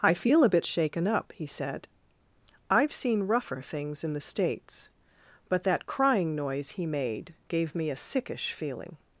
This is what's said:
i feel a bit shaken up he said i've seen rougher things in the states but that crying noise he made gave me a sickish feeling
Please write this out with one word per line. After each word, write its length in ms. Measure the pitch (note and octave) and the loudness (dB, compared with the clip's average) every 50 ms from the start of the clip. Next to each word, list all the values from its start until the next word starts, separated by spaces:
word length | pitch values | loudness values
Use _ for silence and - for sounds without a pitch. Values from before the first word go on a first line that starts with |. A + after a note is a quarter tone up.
| - | 6
i 120 | F#3 F3 | 4 2
feel 280 | - - A#3 C#4+ E4 D4 | 4 4 4 6 6 6
a 60 | G3+ | 6
bit 160 | F#3 E3+ - | 6 4 2
shaken 420 | - - F3+ D#3+ D3+ - E3+ E3+ | 2 0 0 0 0 0 -2 0
up 260 | G3 A3+ - - _ - | 2 0 0 -2 _ -10
he 120 | - E3 | -10 -10
said 420 | C#3 - - C#3+ C3+ C#3 - - _ _ _ _ _ _ _ _ _ _ _ _ _ _ _ _ _ | -8 -6 -6 -6 -4 -6 -8 -10 _ _ _ _ _ _ _ _ _ _ _ _ _ _ _ _ _
i've 240 | F#3+ A3 C#4+ D4 - | 4 4 4 4 -2
seen 300 | - - B3 A3+ G#3 G3 | -2 0 0 2 2 2
rougher 380 | F#3+ A3 A#3+ - - - C3 | 2 0 0 0 -2 -8 -8
things 420 | B2 - - D3 D3 D3 D3+ - - | -6 -6 -6 -6 -4 -4 -6 -4 -4
in 100 | D#3 D3 | -4 -2
the 80 | D3 | -4
states 680 | - - - - F#3+ D#3 A#2+ - _ - - - - - _ _ _ _ _ _ - - - _ _ _ | -4 -4 0 0 0 0 0 -4 _ -18 -18 -18 -18 -20 _ _ _ _ _ _ -20 -20 -20 _ _ _
but 140 | F3+ F3+ - | -2 0 2
that 220 | F#3+ F3 - - | 2 0 0 -2
crying 500 | - - - C4+ C4+ B3+ G3+ F3 D#3+ D#3 | -6 -2 2 2 4 4 2 2 0 -2
noise 360 | D3 D3 C#3 C3+ C#3 C#3+ - | -2 -2 -2 -2 -4 -6 -6
he 140 | - - F3 | -6 -4 -4
made 500 | D#3+ D3+ C#3+ C3+ A#2+ A2 - - - - _ _ | -2 0 0 0 0 -2 -4 -6 -10 -18 _ _
gave 280 | _ F3 E3 E3 D3+ - | _ -2 0 0 0 -2
me 140 | E3+ D#3+ D#3 | -2 -2 -2
a 60 | C3 | -4
sickish 580 | - - - - C4+ - - A#2+ A#2 - - - | -4 -6 -4 -4 -4 -4 -4 -8 -6 -6 -6 -6
feeling 440 | - D#3+ C#3+ B2+ - - - D#3 - _ _ _ _ | -6 -6 -6 -6 -8 -10 -12 -14 -18 _ _ _ _